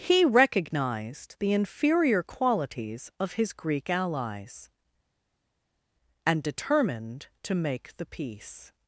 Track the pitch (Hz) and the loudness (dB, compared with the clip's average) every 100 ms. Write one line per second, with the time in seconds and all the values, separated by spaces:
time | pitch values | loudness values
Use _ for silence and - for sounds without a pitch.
0 | - 370 339 226 262 202 165 151 131 113 | 2 4 6 6 6 2 -2 0 0 -2
1 | 110 135 - - 202 202 202 - 294 330 | -4 -10 -16 -4 0 2 0 0 2 4
2 | 302 202 - - 254 208 139 - 110 117 | 4 2 0 0 2 2 0 -4 -6 -8
3 | - _ 190 - 220 - 160 143 - 180 | -12 _ -4 0 -2 -2 -2 -2 0 -2
4 | 185 147 117 104 101 - - _ _ _ | 0 -2 -4 -6 -10 -18 -20 _ _ _
5 | _ _ _ _ _ _ _ _ _ _ | _ _ _ _ _ _ _ _ _ _
6 | _ _ - 160 151 - - 302 220 113 | _ _ 0 0 -2 -8 0 2 2 -2
7 | 113 123 - _ - 185 156 127 - - | -8 -12 -16 _ -4 -2 -2 -4 -8 -12
8 | 170 - 135 101 - - - _ | -12 -8 -8 -8 -16 -20 -20 _